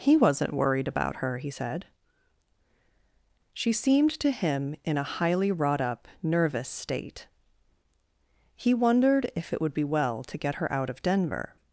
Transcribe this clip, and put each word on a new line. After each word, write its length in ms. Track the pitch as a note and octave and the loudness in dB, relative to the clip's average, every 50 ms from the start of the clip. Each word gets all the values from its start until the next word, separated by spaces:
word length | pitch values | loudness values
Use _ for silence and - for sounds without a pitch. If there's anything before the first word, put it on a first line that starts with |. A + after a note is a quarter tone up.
He 160 | - C#4 D4+ | 6 6 6
wasn't 380 | D#4 B3+ D#3+ C#3 - C#3+ - D3+ | 8 6 4 4 2 -2 -2 0
worried 320 | C3+ C#3 C#3 C3 C3+ C3 | 0 0 0 0 0 -2
about 300 | C3+ C3+ - - - - | -2 -2 -2 -2 -2 -4
her, 200 | - C3+ C3 B2 | -4 -4 -4 -4
he 140 | B2 C3+ C#3+ | -4 -8 -10
said. 380 | C3 - B2+ A#2+ B2 F3 - _ _ _ _ _ _ _ _ _ _ _ _ _ _ _ _ _ _ _ _ _ _ _ _ _ _ _ _ _ _ _ _ _ _ | -6 -6 -6 -4 -4 -6 -8 _ _ _ _ _ _ _ _ _ _ _ _ _ _ _ _ _ _ _ _ _ _ _ _ _ _ _ _ _ _ _ _ _ _
She 200 | - - A#3 A3 | -4 -2 -2 -2
seemed 380 | - - C4 C4+ C#4+ D4 D#4 - - | 0 2 4 4 6 4 2 0 0
to 100 | - C#4+ | -2 -2
him 460 | C4 - - D#3 C#3 C#3 C#3 C#3 D3+ - _ | 0 2 0 0 0 0 -2 -4 -6 -6 _
in 120 | E3 D3+ | -2 -2
a 60 | C#3+ C#3 | -2 -2
highly 480 | - - - F3 E3+ F3 F#3 G3 G3+ | -4 -4 0 0 2 2 2 2 0
wrought 300 | F#3+ E3 D3 C#3+ C#3+ C#3 | 0 0 2 0 2 0
up, 260 | C3 B2 A#2+ - _ - - - - | 0 -2 -2 -6 _ -20 -14 -6 -2
nervous 460 | D#3+ E3 E3+ E3+ D3+ C#3 A#2+ C3 - | 0 2 2 2 2 0 -4 -6 -6
state. 580 | - - - - C3+ B2+ - - - - - _ _ _ _ _ _ _ _ _ _ _ _ _ _ _ _ _ _ _ _ _ _ _ _ _ _ | -12 -12 -8 -6 -6 -6 -6 -10 -14 -16 -20 _ _ _ _ _ _ _ _ _ _ _ _ _ _ _ _ _ _ _ _ _ _ _ _ _ _
He 180 | - - A#3+ B3 | -2 0 0 2
wondered 560 | A3+ A#3+ A#3 A#3 B3 B3+ C4+ C4+ C#4 C4 - - | 4 4 4 4 6 4 4 4 2 0 -2 -6
if 180 | - E3+ - - | -8 -6 -6 -4
it 80 | - | -2
would 120 | D#3+ D#3 - | -2 -2 -2
be 100 | D#3 D3 | -2 -4
well 400 | C#3+ D3+ D3+ C#3+ B2 A#2 A2 B2 | -2 0 0 0 -2 -2 -6 -8
to 140 | - - | -10 -10
get 180 | D3 - C#3+ C#3+ | -6 -6 -6 -4
her 160 | - E3+ - | -2 -4 -2
out 180 | - C3+ C3 B2+ | -2 -2 -4 -4
of 140 | B2 - - | -6 -4 -2
Denver. 540 | F3 F#3+ G3 F#3 D3+ F#2 A#1 - - - _ _ _ | 0 2 2 0 0 -2 -6 -6 -8 -12 _ _ _